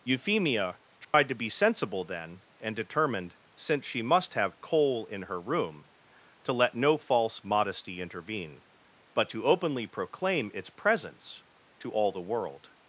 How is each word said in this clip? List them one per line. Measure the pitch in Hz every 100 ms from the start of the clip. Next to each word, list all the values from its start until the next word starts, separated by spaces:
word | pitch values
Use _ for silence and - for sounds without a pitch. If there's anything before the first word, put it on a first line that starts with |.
Euphemia | 123 127 - 214 165 113 92 - _ _
tried | - 151 139
to |
be | 117 113
sensible | - 208 226 107 95
then, | 87 87 82 90 _ _
and | 110
determined, | 110 110 151 151 104 87 - _
since | - - 147
she | - 123
must | 117 175 -
have | 120 98 -
coal | - 160 143 120
in | 104 98
her | 92 92
room, | 92 165 90 76 - _ _ - - _
to | -
let | 123 123
no | 117 139 156
false | - 123 113 -
modesty | 98 104 101 87 - 90
intervene, | 90 90 80 107 82 67 _ _ _ _ _
but | - 107
to | 113
openly | 120 175 170 131 107
proclaim | - 92 - 185 175 107
its | 98 -
presence | - 202 220 92 - - - _ _ _ _
to | 120
all | 107 101
the | 92
world. | 87 117 87 69 - _